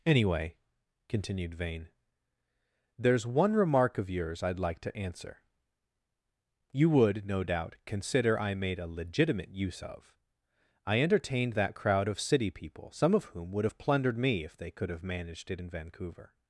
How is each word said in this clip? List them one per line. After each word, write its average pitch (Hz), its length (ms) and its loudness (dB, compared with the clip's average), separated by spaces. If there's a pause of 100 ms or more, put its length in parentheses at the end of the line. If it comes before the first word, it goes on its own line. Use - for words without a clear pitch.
"Anyway," 92 520 4 (500)
continued 92 460 -4
Vane, 82 360 -6 (1080)
"there's 120 300 2
one 160 260 2
remark 147 460 4
of 98 100 -4
yours 85 320 -4
I'd 92 160 -2
like 87 220 -2
to - 160 -8
answer. - 480 -8 (1300)
You 147 180 4
would, 110 360 6
no 98 180 0
doubt, 85 320 -2 (100)
consider 113 540 0
I 101 160 -2
made 92 240 -2
a 85 80 -8
legitimate 87 680 -2
use 95 300 -4
of - 340 -16 (680)
I 110 160 2
entertained 131 500 0
that 101 220 0
crowd 98 340 2
of 101 100 -4
city - 320 2
people - 420 -16
some 156 200 2
of 208 140 2
whom 87 240 -10
would 104 160 0
have - 140 -2
plundered 131 380 2
me 117 280 0
if - 120 -14
they 85 140 -10
could - 180 -6
have 85 140 -6
managed 90 480 -8
it 90 100 -6
in 87 120 -10
Vancouver. 82 680 -12 (140)